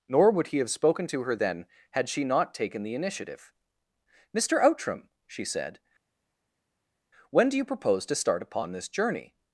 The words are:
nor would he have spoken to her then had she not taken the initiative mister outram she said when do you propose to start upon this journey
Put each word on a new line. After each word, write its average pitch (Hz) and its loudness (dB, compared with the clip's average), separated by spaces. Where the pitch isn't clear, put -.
nor 165 6
would 175 0
he 147 -2
have 123 0
spoken 160 2
to - -4
her 120 -2
then 92 -2
had 123 -2
she 143 -4
not 127 0
taken 107 -4
the 110 -6
initiative 131 -8
mister - 0
outram - 2
she - -10
said 78 -6
when 214 6
do 269 0
you 277 0
propose 95 0
to 147 -2
start 90 0
upon 90 -6
this 92 -10
journey 190 -4